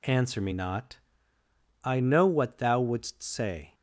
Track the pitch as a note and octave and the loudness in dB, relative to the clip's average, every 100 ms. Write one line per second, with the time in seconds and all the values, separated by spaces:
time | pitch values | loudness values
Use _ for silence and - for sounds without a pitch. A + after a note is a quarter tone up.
0 | - C3 B2+ - G2 F#2 F#2 G2 - - | 2 0 0 -2 -4 -4 -4 -6 -8 -20
1 | _ _ _ _ _ _ _ _ B2+ C3 | _ _ _ _ _ _ _ _ -4 0
2 | B2+ D3+ F#3+ D#3 B2 - A#2+ A#2+ B2 A#2 | 4 4 4 2 -2 -2 0 2 0 -2
3 | - _ - - A2 E2 D2+ _ | -6 _ -12 -6 -4 -6 -12 _